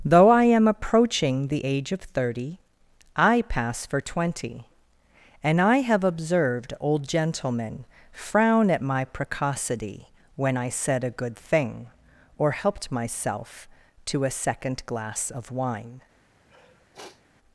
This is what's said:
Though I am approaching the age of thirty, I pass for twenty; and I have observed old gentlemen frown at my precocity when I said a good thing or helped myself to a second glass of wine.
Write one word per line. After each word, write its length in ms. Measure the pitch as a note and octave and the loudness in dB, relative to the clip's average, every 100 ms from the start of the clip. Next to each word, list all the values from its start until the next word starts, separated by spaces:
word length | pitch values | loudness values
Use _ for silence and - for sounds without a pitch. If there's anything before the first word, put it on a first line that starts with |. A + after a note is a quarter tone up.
Though 260 | D3+ E3+ G3+ | 6 8 10
I 160 | A#3+ | 8
am 220 | A#3+ A3+ G#3+ | 6 6 4
approaching 800 | G#3+ - A3+ A#3 - C#3+ C3 C#3 | 2 2 4 4 2 0 0 -2
the 120 | D3+ | -2
age 300 | C3+ C#3 C3+ | 0 -2 -2
of 80 | F#3+ | -8
thirty, 600 | - - B2 A#2 C3 F3+ _ _ _ _ _ - | -6 -4 -4 -4 -10 -12 _ _ _ _ _ 2
I 240 | F#3 A#3+ | 4 4
pass 440 | A3+ C#3 A#2 A#2+ | 2 -2 -2 -6
for 140 | - C#3 | -4 -6
twenty; 680 | - - E3+ - A#2 A#2+ - _ _ _ _ _ _ - | -4 -4 -4 -4 -10 -12 -18 _ _ _ _ _ _ -4
and 160 | D3 E3+ | 0 4
I 200 | G3 C4 | 4 4
have 260 | B3 G#3 | 2 2
observed 680 | F#3 E3 D#3+ F3 C3+ B2 A#2 - | 2 -2 0 2 2 -2 -8 -6
old 260 | C#3+ D3+ | -2 -2
gentlemen 800 | C#3 E3 D#3+ - C3 A#2+ A2 - - - - | 0 -2 -2 -2 -4 -4 -6 -10 -16 -20 -20
frown 580 | - - G#3 A3+ A3+ G#3 | -18 -2 2 4 4 4
at 100 | D#3+ | 2
my 220 | C3+ C3 | 0 -2
precocity 1040 | C3 - C#3 - C#3+ C3 - A#2 G#2+ G2 - _ _ - | -4 -6 -8 -2 -2 -2 -6 -6 -6 -12 -20 _ _ -4
when 180 | C3+ | -2
I 140 | B2+ B2 | 0 -4
said 340 | - - C3 | -4 -2 -2
a 80 | B2 | -2
good 240 | - B2 | -6 -8
thing 520 | A2 - D#3+ B2 A2+ A#2 _ _ _ _ - | -10 0 0 0 -8 -16 _ _ _ _ -2
or 140 | D3 | -2
helped 420 | - G3+ - - | 0 -2 -2 -6
myself 760 | B2 A#2 - - G#2 - - - - _ _ | -6 -4 -4 -6 -6 -10 -20 -20 -20 _ _
to 180 | - D3 | -6 -2
a 80 | C3+ | -2
second 520 | - - A#2 C3 B2+ - | -2 -4 -4 -6 -8 -8
glass 460 | A#2 A2 G#2 - | -8 -8 -8 -8
of 200 | B2 A2+ | -10 -10
wine. 520 | B2+ B2+ G#2+ A#2 B2+ _ _ _ _ _ _ _ _ _ - - _ _ _ _ | -6 -4 -6 -12 -20 _ _ _ _ _ _ _ _ _ -20 -20 _ _ _ _